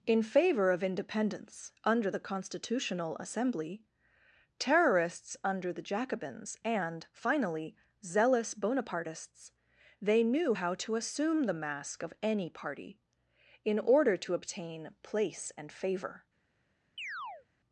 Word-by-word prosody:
In 225 -1 +5
favor 220 - +5
of 180 - +1
independence 200 +1 -3
under 220 -2 +4
the - - -3
constitutional 190 -1 -3
assembly, 215 -5 -3 0.7
terrorists 250 - +4
under 190 -2 -1
the 170 0 -9
Jacobins, 220 +1 -5
and, 170 -7 -2
finally, 180 - -1 0.3
zealous 225 +5 +3
Bonapartists, 200 -7 -4 0.5
they 215 +3 +5
knew 245 +1 +3
how 180 -3 -1
to 220 +4 -3
assume 295 +6 +1
the 190 - +1
mask 145 -3 -6
of 170 - -7
any 210 -6 0
party, - - -10 0.6
in 215 -1 +2
order 255 +2 +6
to 180 0 -3
obtain 165 -3 -7
place 215 0 -2
and 150 -1 -13
favor. 190 0 -4
200 Hz, 110 wpm, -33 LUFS, 175-230 Hz, 0.7 s, order